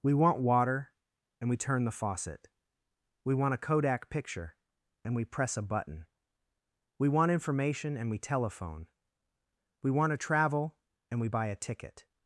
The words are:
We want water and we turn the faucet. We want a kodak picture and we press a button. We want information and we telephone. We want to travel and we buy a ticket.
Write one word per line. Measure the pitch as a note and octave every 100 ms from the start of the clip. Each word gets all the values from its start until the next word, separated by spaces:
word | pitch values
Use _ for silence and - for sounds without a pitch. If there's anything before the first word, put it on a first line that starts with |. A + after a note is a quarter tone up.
We | C#3
want | C#3+ E3 C3
water | B2 B2 B2 C3 C3+ _ _ _ _ _
and | A#2+
we | A#2+
turn | - B2+
the | A#2
faucet. | - G#2+ F#2 - - _ _ _ _ _ _ _ _
We | C3
want | C3+ C#3
a | B2+
kodak | - D#3 C#3+ B2 -
picture | D#3 - F#2+ E2 _ _ _ _ _
and | A#2+
we | A#2+
press | A2+ - B2+ -
a |
button. | G2+ G#2 - D#2 E2 _ _ _ _ _ _ _ _ _
We | C#3+
want | D3+ E3
information | F3 - C#3 C#3+ C#3+ D3+ C#3
and | A2+
we | G#2+
telephone. | - C#3 A2+ - F2 D#2 E2 _ _ _ _ _ _ _ _ _
We | C3+
want | C3+ D#3
to | D3
travel | - D#3 D#3 D3 D#3 _ _ _ _
and | A#2+
we | A2+
buy | A2+ A2
a |
ticket. | G2+ - A2+ - - _ _